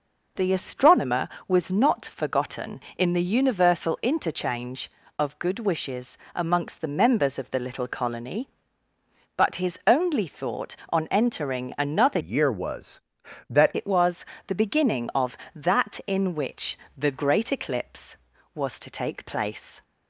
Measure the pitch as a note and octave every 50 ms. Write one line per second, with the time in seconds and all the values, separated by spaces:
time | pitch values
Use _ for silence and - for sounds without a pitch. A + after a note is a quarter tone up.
0 | _ _ _ _ _ _ _ - F#3 F#3 F#3 F#3 - - - - C4+ D4 F4+ C4
1 | C#3+ B2+ B2 C3 D#3+ - - - - - F#3 F3+ E3+ - F#3 G3+ B3 D4 - -
2 | - - - - D#3 C#3+ - C#3 D3+ - - A#2 - - - - - - - -
3 | F#3 F3 F3 F3 F3+ F3+ G#3 B3 C#4 C4+ A3 F3 F3+ F3 F3 - - E3 D#3 -
4 | - A#3+ D#4 D#4 - E3+ D3 - - C3+ B2 A#2+ B2 B2 B2+ - - - _ _
5 | _ - _ - D3+ C#3+ - _ - F3 G3 A3+ A3 G3+ E3+ - - - B2+ B2+
6 | B2+ - - _ - - - - E3 E3 F3 F3 E3+ - - - - C#3+ C#3+ D#3+
7 | G#3 B3+ B3+ F#3+ D3 C#3 - - B2 - - C3 B2 B2 B2 - B2 B2 - -
8 | B2 A#2+ A#2+ A#2 A#2+ B2+ D3+ G#3+ C#4 _ _ _ _ _ _ _ _ _ _ _
9 | _ _ _ _ _ _ _ - F#3+ - - - F#3 F3+ - - _ G3 A#3+ D#4
10 | F4+ F4+ D#4 B3 F#3 D#3 - - C#3 B2 - - - - - - - - - D#3+
11 | D#3 - - G#3 A#3+ A#3+ - - D#3 C3+ C3 B2+ B2+ B2+ - - C#3+ C#3+ D3 F3+
12 | A#3 C#4+ - F#3 F2 E2 G#2 C#3 D#3 C#3 A2 F2+ F2 D2+ B1+ A#1 - - - -
13 | _ _ _ _ _ - - - - _ A#2 C#3+ D#3 - - E3 - G3 G3 F3+
14 | F3 F3+ F3 - - - - - _ - F#3+ E3+ A3 G3+ - D4+ D#4 A#3+ C#3+ B2
15 | A#2 A#2 - C3+ B2+ B2 - - - - _ D3+ C3+ E3+ G3 B3 A#3+ - - -
16 | - - G3 F#3+ G3 F#3 E3+ D3+ C3+ - - - - - - _ - - _ C#3
17 | C#3 D3 C3+ C3 D3 C#3 D3 D3 A2+ - C#3+ - - - C3 A#2+ - _ - -
18 | - - - _ _ _ _ _ _ _ _ D#3 C#3 C3 - - - B2 - -
19 | B2+ C3 - - - - - C3 G#2+ G#2 G#2+ - - - - - _ _ _ _
20 | _